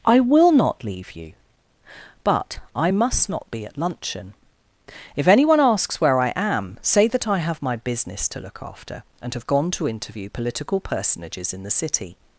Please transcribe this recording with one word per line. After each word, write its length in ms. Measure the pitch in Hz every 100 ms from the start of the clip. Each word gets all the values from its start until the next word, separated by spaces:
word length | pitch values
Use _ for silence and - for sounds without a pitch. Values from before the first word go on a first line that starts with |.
"I 140 | - 247
will 320 | 247 302 349
not 320 | 294 139 -
leave 280 | 107 92 90
you. 220 | 82 80 - _ _ _ _ - - - _
But 340 | - 135 - - -
I 160 | - 165
must 380 | 196 247 - -
not 220 | 170 -
be 140 | 113 104
at 120 | -
luncheon. 560 | 175 - - 92 95 - _ _ _ _ - - - -
If 120 | 147
anyone 320 | 220 302 311
asks 420 | 269 214 - -
where 180 | 151 131
I 100 | 127 -
am, 420 | 208 127 95 107
say 260 | - 208 226
that 200 | 254 220
I 120 | 190
have 220 | 160 160
my 140 | 139 120
business 520 | 123 120 - 98 -
to 100 | -
look 200 | - -
after, 420 | - - - 104 - _
and 120 | 123
have 120 | 120 -
gone 260 | 139 170
to 180 | - 147
interview 400 | 110 - 113 98
political 500 | - 120 - 147 190
personages 760 | - 107 - - 160 - 90
in 100 | 92
the 60 | 98
city." 480 | - 156 - 92 - _